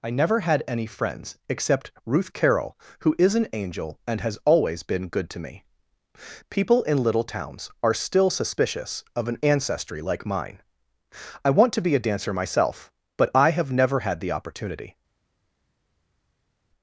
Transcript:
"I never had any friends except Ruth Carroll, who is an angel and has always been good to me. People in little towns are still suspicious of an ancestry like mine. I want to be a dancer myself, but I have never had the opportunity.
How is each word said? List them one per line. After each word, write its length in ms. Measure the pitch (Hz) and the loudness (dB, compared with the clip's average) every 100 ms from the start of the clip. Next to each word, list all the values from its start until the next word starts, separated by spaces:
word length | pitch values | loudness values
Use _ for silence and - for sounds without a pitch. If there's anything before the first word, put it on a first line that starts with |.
"I 60 | 117 | -4
never 300 | 123 165 220 | 0 2 2
had 240 | 170 147 - | 2 0 0
any 200 | 120 113 | -4 -4
friends 500 | - 104 60 - - - | -4 -4 -4 -12 -16 -8
except 440 | 127 - 135 - - - | -4 0 0 0 -14 -2
Ruth 260 | 143 190 | -2 -2
Carroll, 420 | - 147 98 52 - - - | 0 2 4 0 -12 -20 -2
who 140 | 156 156 | 0 4
is 160 | 185 | 2
an 120 | 220 220 | 2 -2
angel 460 | 110 95 92 80 - - | -4 -6 -4 -8 -8 -6
and 120 | 110 | -2
has 200 | 113 104 | -4 0
always 360 | - 170 90 85 | 4 4 4 -2
been 280 | - 92 92 | -2 -4 -2
good 200 | 104 87 | -4 -4
to 100 | - | -8
me. 240 | 76 - _ _ _ _ _ - - - _ | -10 -12 _ _ _ _ _ -20 -20 -20 _
People 320 | - 196 247 | -2 4 2
in 180 | 151 143 | 4 2
little 200 | 117 110 | 2 0
towns 460 | 113 104 71 - - - | -2 -6 -8 -10 -16 -2
are 100 | 117 | 0
still 380 | 113 - 185 190 | 0 0 2 2
suspicious 720 | - - - 127 - 69 - _ | 0 -4 0 -2 -2 -8 -12 _
of 120 | - 113 | -6 -4
an 100 | 117 | 0
ancestry 580 | 147 143 - 85 - 78 | 2 2 0 -6 -6 -6
like 240 | 82 87 | -4 -4
mine. 380 | 101 95 53 - _ _ _ _ _ - - - | -2 -4 -6 -12 _ _ _ _ _ -20 -18 -2
I 60 | 139 | 2
want 200 | 143 240 | 4 4
to 120 | - | 4
be 80 | 175 | 2
a 60 | 139 | 2
dancer 340 | 107 101 - | 2 -2 -2
myself, 580 | 95 92 - 73 - - _ _ | -2 0 2 0 -2 -20 _ _
but 140 | - 127 | 0 2
I 160 | 131 143 | 6 4
have 200 | 143 143 | 2 0
never 280 | 127 127 131 | 2 2 2
had 220 | 101 85 | -2 -2
the 100 | 92 | -2
opportunity. 680 | 76 - - 101 80 57 _ _ _ _ _ _ _ _ _ _ _ _ _ _ _ _ _ _ _ | -4 -6 -8 -8 -8 -12 _ _ _ _ _ _ _ _ _ _ _ _ _ _ _ _ _ _ _